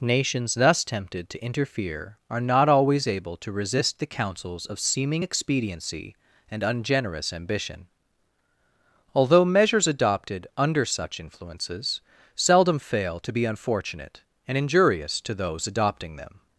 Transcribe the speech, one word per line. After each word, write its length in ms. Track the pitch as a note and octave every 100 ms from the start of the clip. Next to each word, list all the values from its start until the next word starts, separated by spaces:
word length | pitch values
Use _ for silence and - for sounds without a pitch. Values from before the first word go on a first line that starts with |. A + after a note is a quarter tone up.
Nations 540 | A#2+ B2+ C3+ B2+ A#2+
thus 280 | - C3+ E3+
tempted 460 | - A2 F#2+ F#2 E2+
to 160 | -
interfere 720 | B2 A#2+ C#3 - F#2 D2+ F#2 G#2+ _
are 140 | A#2
not 260 | B2 B2+ D3
always 380 | C#3 C3+ C#3+
able 320 | C3 G2 F2 E2+
to 140 | -
resist 480 | G2 G2+ B2 - -
the 80 | D3
counsels 580 | - G#2 F#2 F2+ F2
of 140 | - G2+
seeming 440 | - - C#3 D#3+
expediency 920 | D#3 - - C#3 G#2+ E2+ - E2 - - _ _ _
and 140 | G#2+
ungenerous 720 | G#2 A#2+ A2+ C3+ A2+ D#2 -
ambition, 540 | E2+ E2+ G2+ - E2 F2 _ _ _ _ _ _ _ _ _ _ _ _
although 300 | C#3 C3 F3
measures 440 | F3+ F#3+ G#3+ A3+ E3
adopted 600 | C#3+ A2+ G2 - F#2+ - -
under 300 | C#3+ D3+ A#2
such 340 | - D#2+ -
influences 800 | D#2+ - F2 E2 - F2 C3 - _ _ _
seldom 460 | - - F3+ F3+ D3
fail 400 | - A2 F#2 E2+
to 140 | -
be 100 | A#2
unfortunate 800 | A#2 A2 - G#2 - D#2+ C#2+ - _ _ -
and 100 | C3
injurious 640 | C#3+ E3 F3 F2 D2 -
to 140 | -
those 340 | G2 F2+ D#2+ -
adopting 480 | G#2 G#2 - E2 D2+
them. 240 | - - _